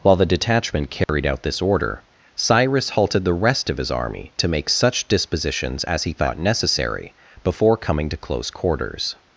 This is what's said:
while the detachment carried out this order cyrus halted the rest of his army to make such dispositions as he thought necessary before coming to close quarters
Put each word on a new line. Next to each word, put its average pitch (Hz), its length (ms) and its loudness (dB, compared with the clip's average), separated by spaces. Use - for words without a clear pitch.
while 98 140 6
the 90 100 4
detachment 85 640 0
carried 76 360 -2
out 69 180 -2
this - 180 -4
order 90 420 0
cyrus 127 560 2
halted 98 320 2
the 90 100 2
rest 104 360 2
of 73 80 -2
his 67 140 -4
army 58 460 -6
to - 100 0
make 78 220 0
such - 380 0
dispositions 76 760 -2
as 82 220 -2
he 82 80 -2
thought 67 260 -2
necessary 60 760 -2
before 110 340 4
coming 76 340 -2
to 76 60 -4
close - 340 -6
quarters 60 680 -4